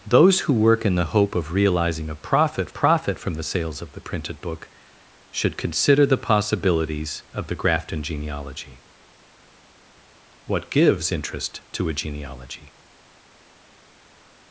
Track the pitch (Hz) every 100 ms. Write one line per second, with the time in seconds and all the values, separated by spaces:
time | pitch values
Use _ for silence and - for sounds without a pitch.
0 | - 123 185 190 - 117 113 113 104 90
1 | 80 110 101 90 78 90 101 87 85 80
2 | 78 78 - 139 156 - 87 - 147 160
3 | - 90 - 80 80 90 82 76 82 -
4 | - 82 76 78 87 82 - - - -
5 | _ _ _ - 98 - 92 - - 139
6 | 135 131 - 107 - 98 92 82 76 76
7 | 76 - - 110 85 87 92 82 - 78
8 | 73 76 76 73 69 67 - 62 _ _
9 | _ _ _ _ _ _ _ _ _ _
10 | _ _ _ _ - 92 - 135 160 92
11 | - 82 - 73 - - _ - 82 76
12 | - 73 69 65 64 - - _ _ _
13 | _ _ _ _ _ _ _ _ _ _
14 | _ _ _ _ _